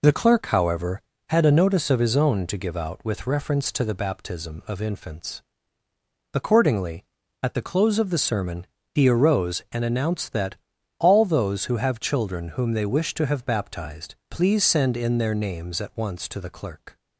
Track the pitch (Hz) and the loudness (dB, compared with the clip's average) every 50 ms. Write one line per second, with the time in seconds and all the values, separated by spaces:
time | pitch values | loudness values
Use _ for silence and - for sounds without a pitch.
0 | - 147 143 - - 226 240 220 - - - 98 87 85 85 82 87 87 95 - | 6 4 4 6 4 4 4 4 2 0 2 2 2 2 0 -2 -2 -4 -6 -6
1 | _ _ _ _ _ - 160 165 156 151 143 156 185 196 196 175 - - 135 117 | _ _ _ _ _ 0 2 4 4 6 6 6 4 4 2 0 2 0 2 2
2 | 120 113 113 143 156 151 113 98 90 - - 92 90 90 82 85 80 80 90 - | 2 2 2 2 2 2 2 0 -2 -4 -6 -6 -6 -4 -4 -4 -4 -4 -6 -6
3 | - 110 104 - - 127 143 147 - - 147 143 - - - - 123 107 101 - | -4 -6 -4 -4 -2 -2 -2 -2 -2 -2 -2 -2 -2 -4 -4 -2 -2 -2 -2 -2
4 | 104 95 95 - - - 92 82 82 85 78 78 - - 104 92 107 107 101 - | -4 -4 -4 -8 -8 -10 -8 -8 -8 -10 -10 -10 -8 -8 -6 -4 -4 -4 -4 -6
5 | - 85 78 78 - - - - _ _ _ _ _ _ _ _ _ _ _ _ | -8 -12 -12 -12 -12 -14 -14 -14 _ _ _ _ _ _ _ _ _ _ _ _
6 | _ _ _ _ _ _ - 131 - - 214 226 220 156 117 101 92 85 82 85 | _ _ _ _ _ _ -6 -4 0 4 4 6 6 4 2 0 -2 -4 -6 -10
7 | _ _ _ _ _ _ _ _ - 123 _ 127 - - - 180 208 220 208 214 | _ _ _ _ _ _ _ _ -6 -2 _ -4 -6 -2 0 2 2 2 2 0
8 | 220 185 175 151 - - 117 101 92 87 87 87 82 _ _ _ _ _ _ 147 | 0 0 -2 -2 -2 -2 -2 -2 -2 -4 -6 -8 -10 _ _ _ _ _ _ 4
9 | 139 127 120 117 135 160 147 101 87 87 87 - - _ - 120 117 117 120 123 | 4 4 6 6 4 4 4 2 0 -2 -4 -6 -10 _ -6 -4 -2 0 0 0
10 | 139 165 180 - - - - 110 98 98 - _ _ _ _ _ _ _ _ _ | 0 -2 -2 -4 -6 -4 -2 -2 -2 -2 -6 _ _ _ _ _ _ _ _ _
11 | - 180 196 214 220 185 165 131 107 98 101 98 - - 123 104 131 131 127 - | 4 6 6 6 4 4 2 2 2 2 -2 -4 -2 -2 -2 0 0 -2 -2 -2
12 | - - 147 131 110 95 92 87 87 82 - - 123 117 113 110 104 101 113 151 | -4 -2 0 0 0 -2 -4 -4 -6 -6 -4 -2 -2 0 0 0 0 0 0 0
13 | 165 - - - 156 127 147 135 - - 117 107 - - - 87 80 76 78 78 | -2 -2 -2 -4 -2 -2 -2 -4 -2 -2 -2 -2 -2 -4 -8 -8 -8 -8 -10 -12
14 | - - - _ _ _ - - 175 190 208 208 - - - 156 135 131 120 123 | -14 -16 -18 _ _ _ -2 0 2 2 2 2 2 2 2 2 0 0 0 -2
15 | 120 117 120 117 113 110 107 107 107 101 90 82 85 87 87 - 104 - _ - | -2 0 0 0 0 0 0 -2 -2 -4 -4 -6 -8 -8 -6 -8 -8 -8 _ -6
16 | 110 101 92 87 - - - 101 82 - - - - 90 78 _ _ - - _ | -4 -4 -4 -8 -10 -10 -8 -8 -8 -8 -10 -8 -10 -10 -10 _ _ -20 -20 _
17 | _ _ _ | _ _ _